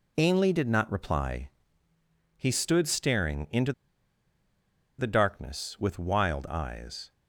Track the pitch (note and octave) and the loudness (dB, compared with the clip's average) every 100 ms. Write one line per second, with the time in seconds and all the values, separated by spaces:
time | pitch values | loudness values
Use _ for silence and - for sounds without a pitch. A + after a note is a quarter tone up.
0 | _ - D#3+ F#3 F#3+ E3 B2 A2 G#2+ G2 | _ 0 2 4 4 2 2 0 0 -4
1 | - D2+ C2+ B1 C#2 _ _ _ _ _ | -2 -2 0 -4 -8 _ _ _ _ _
2 | _ _ _ _ C3 A#2 - E3+ D3+ - | _ _ _ _ -2 -2 2 2 2 0
3 | C#3+ A#2 D#2+ C#2+ D2+ A#2 C3 B2+ _ _ | 0 0 0 -2 -2 0 0 -2 _ _
4 | _ _ _ _ _ _ _ _ _ - | _ _ _ _ _ _ _ _ _ -6
5 | B2 A2 G2+ - - C#2+ - - G2+ - | 0 4 2 0 -12 -10 -12 -2 -2 -2
6 | F2 G2+ F#2+ C#2+ - E2 C2+ A#1 A#1 - | 0 2 2 0 -4 -6 -6 -8 -12 -14
7 | - _ | -16 _